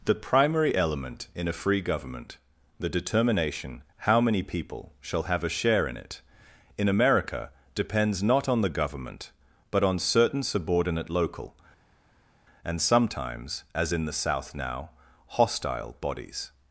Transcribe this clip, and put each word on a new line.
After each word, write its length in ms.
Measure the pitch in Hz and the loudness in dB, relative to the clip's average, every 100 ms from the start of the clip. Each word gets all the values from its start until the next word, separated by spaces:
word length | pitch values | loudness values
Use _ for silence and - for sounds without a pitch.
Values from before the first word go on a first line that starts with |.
The 100 | - | 0
primary 600 | 104 - 131 147 160 156 | -2 2 4 4 2 2
element 520 | - 82 73 65 60 - | 2 0 0 -6 -12 -12
in 140 | - 85 | -6 -4
a 100 | - | -2
free 220 | 98 101 | 0 0
government 560 | 90 78 65 62 - - _ _ _ _ | 0 -4 -4 -12 -14 -20 _ _ _ _
the 100 | 87 | -2
determination 960 | 87 - 110 120 101 78 - 67 62 - _ | -2 0 2 2 2 0 -4 -10 -14 -18 _
how 240 | - 113 | 2 4
many 220 | 120 104 | 4 2
people 500 | 85 87 - 60 - _ | 0 -6 -6 -10 -12 _
shall 220 | - 85 | -4 -4
have 200 | 78 87 | 0 -2
a 60 | 82 | -2
share 400 | - 117 107 71 | 0 2 2 0
in 80 | 58 | -4
it 240 | - - _ - - - _ - | -12 -18 _ -20 -20 -20 _ 0
in 140 | 101 | 2
America 600 | 98 127 113 78 62 55 _ _ | 4 4 4 0 -8 -10 _ _
depends 480 | - 98 107 107 95 | -6 0 2 2 2
not 240 | 104 135 131 | 2 2 2
on 140 | 120 | 2
the 160 | 98 76 | 2 0
Government 560 | 73 71 60 50 - _ _ _ _ | -2 -4 -10 -12 -18 _ _ _ _
but 120 | 101 | 2
on 140 | 95 92 | 2 2
certain 460 | - 117 117 139 | 2 4 4 2
subordinate 640 | 131 101 85 87 85 82 - | -2 -2 2 2 2 -2 0
local, 480 | 87 82 - 60 _ - _ _ _ _ _ _ _ _ _ 82 | 0 0 -2 -14 _ -20 _ _ _ _ _ _ _ _ _ -6
and 160 | 85 | -2
sometimes, 800 | - 120 117 - 62 58 62 - - | 4 4 4 -2 -6 -8 -10 -12 -8
as 200 | 80 82 | -4 0
in 140 | 85 78 | 0 -2
the 120 | - | -2
South 380 | 82 69 - 67 | -2 -2 -4 -8
now, 340 | 64 62 76 _ _ _ _ | -8 -8 -10 _ _ _ _
hostile 680 | - 117 - 71 60 57 - | 2 2 2 -4 -4 -8 -6
bodies. 500 | 73 64 50 - - _ _ | -6 -6 -10 -12 -14 _ _